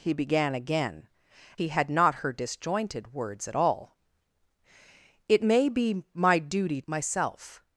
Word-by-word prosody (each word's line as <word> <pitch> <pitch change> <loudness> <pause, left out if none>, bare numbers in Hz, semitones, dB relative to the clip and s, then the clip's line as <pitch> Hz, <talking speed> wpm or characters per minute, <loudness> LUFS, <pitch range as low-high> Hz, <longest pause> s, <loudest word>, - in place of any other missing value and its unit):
he 165 - 0
began 150 -1 +1
again, 125 - -3 0.5
he 170 - -2
had 150 -2 0
not 150 -1 +5
her 135 +1 -4
disjointed 125 - -5
words 110 -7 -7
at - - -9
all. - - +1 1.3
"It 215 0 +6
may 240 +6 +5
be 225 - -1
my 180 0 +5
duty 160 -2 -3
myself. 155 -2 -4
155 Hz, 130 wpm, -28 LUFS, 135-185 Hz, 1.3 s, It